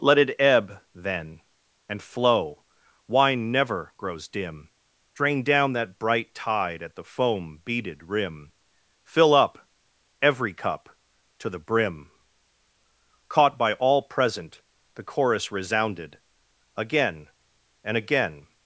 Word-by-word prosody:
Let 145 +1 +7
it 145 -2 +5
ebb, 100 -8 +4 0.2
then, 85 -3 -7 0.5
and 105 -1 -8
flow; 120 - 0 0.4
wine 125 -2 +3
never 135 +2 -1
grows 90 -6 -8
dim; 80 -6 -9 0.4
Drain 145 -2 0
down 140 -1 +4
that 115 -6 -5
bright 115 0 0
tide 85 -1 -3
at 85 - -13
the - - -14
foam 95 -11 -3
beaded 120 -5 -5
rim: 85 -5 -5 0.5
Fill 160 -2 +5
up, 140 - +3 0.5
every 130 -7 +2
cup, - - -6 0.5
to - - -7
the 90 - -10
brim! 95 -5 -2 1.2
Caught 145 -2 +4
by 115 -2 +3
all 135 +4 +3
present, - - -3 0.3
the - - -14
chorus - - 0
resounded 95 -5 -3 0.6
again 105 - -1 0.5
and 110 +2 -4
again. 110 - -1
110 Hz, 120 wpm, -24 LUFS, 85-130 Hz, 1.2 s, Let